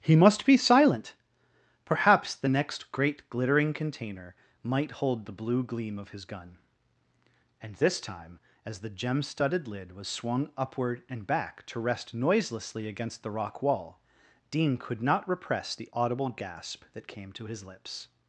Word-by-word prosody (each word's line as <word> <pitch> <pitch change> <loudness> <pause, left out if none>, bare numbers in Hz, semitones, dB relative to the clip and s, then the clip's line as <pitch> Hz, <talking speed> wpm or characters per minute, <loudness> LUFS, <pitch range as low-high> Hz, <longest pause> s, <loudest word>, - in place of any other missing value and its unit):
He 160 -1 +7
must 210 +8 +8
be 270 -1 +10
silent! 255 +3 +6 0.7
Perhaps - - +5
the 135 - -2
next 140 +2 -1
great 145 +2 -1
glittering 140 +5 +2
container 110 - -8 0.3
might 135 +5 -1
hold 125 -6 -2
the 105 - -13
blue 120 +5 -2
gleam 115 -4 -7
of 100 0 -14
his 100 -2 -13
gun. 90 -3 -14 1.1
And 110 -2 -13
this - - +2
time 85 0 -13 0.2
as 105 -3 -11
the 110 0 -9
gem 125 +8 -2
studded 145 +3 -2
lid 95 -4 -12
was 100 -2 -10
swung 125 - -3
upward 130 -2 -3
and 115 -7 -10
back - - -3
to - - -9
rest 120 0 -3
noiselessly 120 - -1
against 115 +2 -8
the 110 - -7
rock 110 +1 -6
wall, - - -1 0.5
Dean 150 -4 +1
could 120 -2 -8
not 145 +9 +1
repress 180 0 -3
the 115 - -13
audible 120 +3 -1
gasp 120 - -10
that - - -14
came 95 -2 -14
to 110 - -12
his 110 -2 -10
lips. 95 0 -12
120 Hz, 165 wpm, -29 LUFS, 105-140 Hz, 1.1 s, be